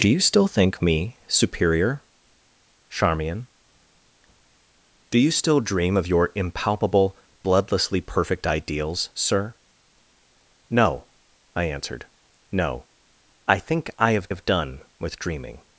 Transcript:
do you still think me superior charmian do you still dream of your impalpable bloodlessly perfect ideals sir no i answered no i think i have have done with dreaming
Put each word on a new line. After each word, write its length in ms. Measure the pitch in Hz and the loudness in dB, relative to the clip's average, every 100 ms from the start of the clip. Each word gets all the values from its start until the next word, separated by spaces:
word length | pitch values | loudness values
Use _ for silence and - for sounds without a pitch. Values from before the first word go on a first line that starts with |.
do 80 | 98 | 2
you 100 | 156 | 2
still 280 | - 104 98 | 2 2 2
think 340 | - 92 - | 2 2 2
me 340 | 87 80 110 - - | 0 0 -2 -10 -4
superior 720 | - 117 - 85 82 101 143 _ _ _ _ _ _ _ _ _ | 0 0 0 0 2 0 -4 _ _ _ _ _ _ _ _ _
charmian 560 | - 92 80 78 98 123 _ _ _ _ _ _ _ _ _ _ _ _ _ _ _ _ | -2 0 0 -4 -8 -12 _ _ _ _ _ _ _ _ _ _ _ _ _ _ _ _
do 80 | 120 | 2
you 100 | 143 | 2
still 300 | - - 147 | 2 2 0
dream 360 | 110 95 87 | 2 0 2
of 120 | 98 87 | 0 2
your 240 | 87 87 | 2 2
impalpable 840 | 104 92 - - 104 104 101 98 - _ _ | -2 -6 -4 -2 0 2 2 2 -2 _ _
bloodlessly 580 | 95 92 101 95 - 92 | 2 2 2 -2 0 -4
perfect 460 | - - 85 90 87 | -2 -2 -2 -2 -2
ideals 640 | 78 - 76 76 87 - | -4 -4 -4 -4 -6 -8
sir 400 | - - 98 107 - _ _ _ _ _ _ _ _ _ _ _ | -4 0 0 -2 -12 _ _ _ _ _ _ _ _ _ _ _
no 340 | 117 101 65 - _ _ _ _ | 2 2 0 -12 _ _ _ _
i 100 | - | -4
answered 420 | 85 71 - - - _ _ _ _ | -2 -4 -8 -12 -16 _ _ _ _
no 360 | 95 80 60 - _ _ _ _ _ - | -2 -2 -4 -12 _ _ _ _ _ -2
i 120 | 101 | -2
think 320 | - 160 - - | 0 -4 -4 0
i 140 | 113 | 2
have 180 | 107 95 | 2 -2
have 180 | 92 | -6
done 380 | - 92 71 67 - _ | -2 -2 -2 -10 -20 _
with 180 | 78 - | -8 -6
dreaming 440 | - 76 58 55 _ | -8 -8 -10 -16 _